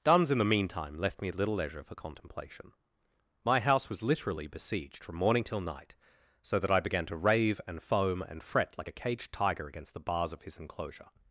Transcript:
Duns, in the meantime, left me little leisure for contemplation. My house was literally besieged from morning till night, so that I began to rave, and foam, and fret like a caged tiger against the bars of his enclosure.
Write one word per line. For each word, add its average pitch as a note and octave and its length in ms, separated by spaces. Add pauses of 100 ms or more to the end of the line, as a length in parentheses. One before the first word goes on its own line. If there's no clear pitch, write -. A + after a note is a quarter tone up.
Duns, D#3+ 280
in C3 80
the G#2+ 60
meantime, F#2 520
left F#2+ 240
me F#2+ 100
little G2 220
leisure D2+ 300
for - 100
contemplation. - 760 (760)
My B2+ 140
house C3+ 280
was G2 140
literally G#2 460
besieged - 560
from - 120
morning A2 280
till G#2+ 180
night, E2 320 (480)
so - 160
that F#2 140
I F#2+ 80
began F2+ 260
to E2 100
rave, G#2+ 520
and E2+ 160
foam, F#2+ 400
and D#2+ 180
fret - 380
like E2 100
a - 60
caged - 420
tiger F2 340
against D2+ 280
the - 40
bars E2+ 340
of D#2 100
his - 160
enclosure. D#2 480 (240)